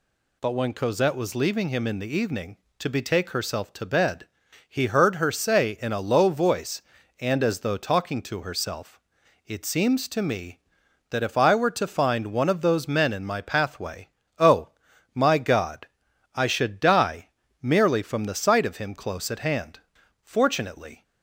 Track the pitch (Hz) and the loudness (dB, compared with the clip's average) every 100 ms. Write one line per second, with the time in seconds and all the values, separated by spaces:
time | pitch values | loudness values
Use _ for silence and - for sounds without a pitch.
0 | _ _ _ _ 123 123 127 113 123 104 | _ _ _ _ -4 -2 -2 -2 -2 0
1 | 135 131 113 120 156 214 180 131 117 101 | 0 0 -6 -2 0 0 -2 -2 -4 -4
2 | 104 160 226 120 85 - _ _ 143 135 | -4 -4 -4 -6 -8 -16 _ _ -4 -4
3 | - 170 180 127 - 113 98 - 98 143 | 0 0 0 -6 -4 -6 -6 -10 -2 0
4 | 165 87 - _ _ - _ - 127 135 | 0 -4 -16 _ _ -20 _ -4 0 4
5 | 190 175 156 - - 220 117 104 117 104 | 4 2 -2 -2 2 2 2 -4 -4 -4
6 | 98 131 190 143 180 101 82 - _ _ | 4 4 4 4 2 0 -4 -12 _ _
7 | _ _ 123 135 123 95 110 98 - 170 | _ _ -2 2 2 0 -4 -4 0 -2
8 | - 131 - 101 87 85 - 80 - _ | 0 -8 -6 -10 -6 -6 -6 -8 -14 _
9 | _ _ _ _ _ 107 - 156 220 262 | _ _ _ _ _ -10 -4 0 2 0
10 | - 226 185 104 87 - _ _ _ _ | -2 -4 -2 -4 -8 -18 _ _ _ _
11 | _ 117 113 123 139 214 240 - 196 - | _ -4 -2 4 4 4 0 -2 -4 0
12 | 135 120 104 110 151 185 170 165 143 147 | 0 0 -2 0 0 0 0 0 0 0
13 | 147 101 98 101 - 151 147 - 87 80 | 0 -2 -6 -6 -2 -2 -2 -4 -12 -12
14 | - _ _ - 165 101 78 _ _ _ | -20 _ _ 4 6 6 0 _ _ _
15 | _ 123 139 156 131 117 80 73 - _ | _ 2 4 4 4 2 2 -8 -18 _
16 | _ _ _ - 127 - 117 98 160 190 | _ _ _ -2 -2 0 -2 4 4 6
17 | 95 82 - _ _ _ 123 175 208 117 | 2 -2 -18 _ _ _ 0 4 4 2
18 | 101 113 104 98 - 202 147 - 101 98 | -2 -4 -4 -2 2 2 0 -6 -10 -8
19 | 110 92 - 113 151 139 80 - _ _ | -8 -6 -8 -6 -4 -4 -6 -18 _ _
20 | _ _ _ 214 269 - 95 78 78 - | _ _ _ 0 2 0 -8 -10 -16 -18
21 | _ _ | _ _